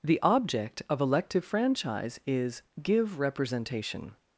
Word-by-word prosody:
The 160 +1 +4
object 170 - +2
of 150 -2 +1
elective 160 +7 +2
franchise 210 - -1
is 125 -3 -2 0.2
give 210 +1 +2
representation. 125 -5 -3
140 Hz, 110 wpm, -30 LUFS, 125-195 Hz, 0.2 s, The